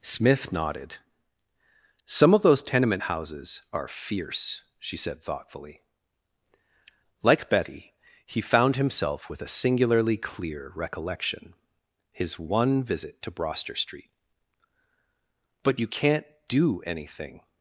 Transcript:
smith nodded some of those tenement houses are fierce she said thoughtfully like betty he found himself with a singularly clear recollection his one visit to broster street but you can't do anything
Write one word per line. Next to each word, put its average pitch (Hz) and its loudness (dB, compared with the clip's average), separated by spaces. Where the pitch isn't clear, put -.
smith - 2
nodded 73 -4
some 156 6
of 208 4
those 151 6
tenement 117 2
houses 78 -6
are 73 -6
fierce - -6
she - -10
said 73 -6
thoughtfully 73 -10
like - 4
betty 82 -2
he - -4
found 123 4
himself 80 -2
with 76 -12
a 76 -8
singularly 117 2
clear 78 -10
recollection 82 -8
his - -6
one 117 2
visit 82 -6
to - -10
broster 82 -6
street - -8
but 131 2
you 113 0
can't 147 0
do 135 2
anything 78 -10